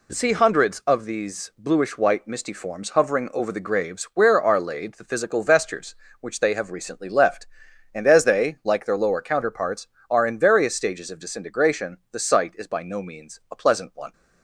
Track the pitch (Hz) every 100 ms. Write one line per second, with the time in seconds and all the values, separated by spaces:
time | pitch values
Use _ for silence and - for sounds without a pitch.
0 | _ - 247 214 226 160 113 - - 127
1 | 110 110 101 92 - _ 113 160 135 -
2 | 104 104 - 120 - 101 92 87 104 160
3 | 143 139 123 123 113 104 95 104 82 92
4 | - - 220 196 104 101 85 73 107 _
5 | - 123 120 120 104 156 - - - -
6 | - - - - 107 104 98 90 - 73
7 | 95 117 113 - - - - - - 107
8 | 117 160 131 101 135 156 107 104 - 101
9 | 107 87 - 147 113 - 90 104 - _
10 | _ 120 117 113 175 220 131 - 107 90
11 | 87 87 90 113 85 123 156 143 92 90
12 | _ 113 - 113 87 - 104 113 87 101
13 | 90 78 78 - _ - 139 101 90 -
14 | 67 _ _ _